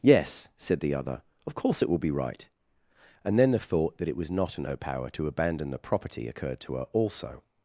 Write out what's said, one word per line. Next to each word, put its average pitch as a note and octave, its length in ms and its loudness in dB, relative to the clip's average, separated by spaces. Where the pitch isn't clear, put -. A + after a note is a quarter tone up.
"Yes," A#2+ 460 6
said - 220 0
the C#2+ 160 0
other, C2 260 -4
"of - 100 -10
course - 280 2
it - 80 2
will E2+ 80 2
be D2+ 140 0
right." C2+ 360 -4
And G2+ 140 2
then C3 140 6
the A2+ 80 2
thought E2 380 0
that E2 100 -2
it D#2 80 -2
was E2 160 -6
not F#2 260 -2
in C2+ 80 -6
her C2+ 140 -4
power C2 340 -6
to D#2 160 -4
abandon D#2 440 -2
the C2+ 80 -8
property - 480 -4
occurred B1+ 340 -6
to - 140 -6
her B1+ 160 -6
also. A2 500 -2